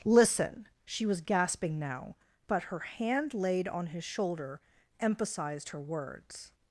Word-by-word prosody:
"Listen!" 230 +1 +7 0.2
She 225 - -2
was 200 -4 +1
gasping 180 -2 +2
now, 135 -4 -6 0.3
but - - +2
her - - -6
hand 260 +5 -1
laid 185 -1 +1
on 175 0 -3
his 170 +1 -8
shoulder 155 -9 -3 0.4
emphasized 210 -10 -1
her 150 - -8
words. 150 -1 -8
180 Hz, 135 wpm, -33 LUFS, 155-220 Hz, 0.4 s, Listen